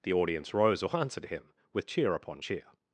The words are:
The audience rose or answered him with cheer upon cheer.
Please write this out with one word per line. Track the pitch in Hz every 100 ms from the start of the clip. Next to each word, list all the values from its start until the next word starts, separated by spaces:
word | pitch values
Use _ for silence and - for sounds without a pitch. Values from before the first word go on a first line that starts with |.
The | 92
audience | 90 87 82 -
rose | 104 107 92
or | 95
answered | 170 143 -
him | - 82 - _ _
with | 101
cheer | - - 123
upon | 85 - 71
cheer. | - 90 - _ _